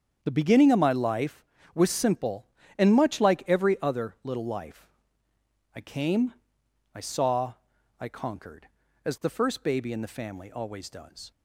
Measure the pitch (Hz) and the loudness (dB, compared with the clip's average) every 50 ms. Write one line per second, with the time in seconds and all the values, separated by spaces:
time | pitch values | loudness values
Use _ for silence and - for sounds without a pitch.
0 | _ _ _ _ _ 156 127 151 151 156 226 254 294 285 254 202 156 135 127 127 | _ _ _ _ _ -4 -2 -2 4 6 6 8 8 8 6 6 4 2 2 2
1 | 120 113 110 110 139 151 - _ _ _ _ _ _ _ _ 156 175 180 - - | 0 -2 -2 -2 -4 -6 -8 _ _ _ _ _ _ _ _ 2 2 2 2 0
2 | - 226 175 - - 117 98 104 _ _ _ _ _ _ - - 196 196 214 254 | 0 0 0 0 -2 -6 -6 -8 _ _ _ _ _ _ 0 2 4 6 6 6
3 | 311 302 - - 220 196 185 - - - 175 180 190 196 190 190 - 147 127 120 | 4 2 2 2 4 4 4 2 0 -2 0 2 2 0 0 0 -2 -4 -2 -4
4 | 117 110 _ _ _ 135 127 120 113 117 110 101 82 76 - - _ _ _ _ | -6 -8 _ _ _ -8 -8 -6 -6 -6 -8 -8 -10 -12 -20 -20 _ _ _ _
5 | _ _ _ _ _ _ _ _ _ _ _ _ _ _ _ 117 - - - 139 | _ _ _ _ _ _ _ _ _ _ _ _ _ _ _ -18 -18 -12 -8 -4
6 | 143 156 185 226 247 247 - _ _ _ _ _ _ _ _ _ _ _ _ 107 | -2 -2 0 0 -2 -2 -6 _ _ _ _ _ _ _ _ _ _ _ _ -16
7 | - - - - 135 127 123 123 127 123 117 _ _ _ _ _ _ _ _ _ | -14 -8 -4 -2 0 0 0 -2 -4 -6 -10 _ _ _ _ _ _ _ _ _
8 | - 117 - - - 127 104 92 - 87 78 - _ _ _ _ _ _ _ _ | -12 -12 -10 -10 -10 -10 -10 -12 -16 -20 -20 -20 _ _ _ _ _ _ _ _
9 | _ 151 135 - - 160 - - 233 262 - - _ 160 131 131 120 120 117 113 | _ -8 -8 -4 -6 -8 -4 -2 -4 -4 -4 -4 _ -4 -4 -4 -4 -6 -8 -8
10 | 107 104 - - 117 107 98 92 92 104 - 123 113 104 104 98 92 - - 90 | -8 -10 -10 -12 -12 -12 -12 -14 -18 -16 -12 -12 -10 -10 -12 -14 -14 -16 -16 -18
11 | 76 73 _ - - - _ _ | -20 -20 _ -20 -20 -20 _ _